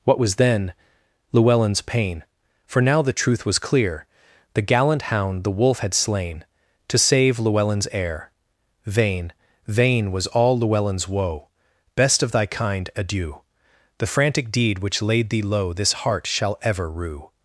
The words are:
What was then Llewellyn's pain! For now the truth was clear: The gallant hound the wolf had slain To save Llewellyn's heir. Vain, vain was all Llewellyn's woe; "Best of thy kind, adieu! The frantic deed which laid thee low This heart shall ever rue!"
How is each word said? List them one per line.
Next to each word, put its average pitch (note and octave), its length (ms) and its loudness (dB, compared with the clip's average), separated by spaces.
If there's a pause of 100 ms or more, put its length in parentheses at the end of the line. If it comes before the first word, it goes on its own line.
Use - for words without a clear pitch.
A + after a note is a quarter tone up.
What C3 160 4
was A2 200 0
then A2 360 2 (600)
Llewellyn's A2+ 500 4
pain! F#2+ 400 -4 (420)
For - 160 0
now C#3+ 220 4
the C3 100 0
truth - 320 -2
was G2+ 140 0
clear: G2 480 -2 (480)
The A2 80 2
gallant C3+ 480 2
hound F#2+ 320 -2
the G#2 80 0
wolf A#2 300 2
had F#2+ 160 -4
slain F2 500 -2 (440)
To B2 100 0
save C3 420 4
Llewellyn's G#2 520 0
heir. E2+ 380 -6 (540)
Vain, G2 480 -2 (340)
vain A2+ 460 2
was F#2 140 -2
all A#2+ 320 2
Llewellyn's G#2 500 0
woe; F#2+ 400 -4 (480)
"Best C3 260 2
of B2 100 -2
thy A2 120 2
kind, G2 500 -4
adieu! F2+ 460 -6 (560)
The A2+ 100 -2
frantic C#3 460 0
deed G#2+ 280 0
which G2 200 -4
laid A2 300 0
thee A2+ 100 0
low G2+ 320 -2
This F#2 220 -2
heart G#2+ 320 -4
shall - 340 -4
ever F#2 300 -2
rue!" D#2+ 400 -10 (160)